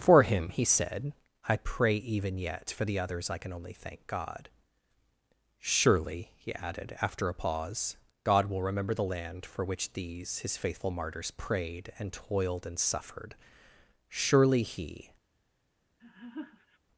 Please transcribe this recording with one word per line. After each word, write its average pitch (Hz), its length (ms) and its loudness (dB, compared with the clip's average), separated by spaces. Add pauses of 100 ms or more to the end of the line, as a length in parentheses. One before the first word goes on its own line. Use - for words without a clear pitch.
"For 160 220 10
him," 90 260 0
he 123 160 -2
said, 120 480 0 (300)
"I 110 140 2
pray - 380 2
even 101 440 -2
yet; 85 320 -6
for - 140 -4
the 104 120 -2
others 90 320 -4
I 87 80 -2
can 95 160 -8
only 87 200 -10
thank - 340 -14
God, - 420 -6 (1080)
Surely," 85 800 2
he - 180 -10
added, 87 460 -8
after 98 280 -2
a 90 60 -4
pause, 82 640 -4 (260)
"God 101 240 6
will 95 160 -2
remember 98 320 0
the 104 80 0
land 87 420 -4
for - 180 -6
which 92 300 -4
these, 87 460 -6
his - 180 -6
faithful 95 320 -2
martyrs, 82 400 -4
prayed 87 720 -4
and 101 160 -6
toiled 92 520 -2
and 87 140 -6
suffered! - 560 -4 (720)
Surely 135 560 6
he - 480 -10 (1900)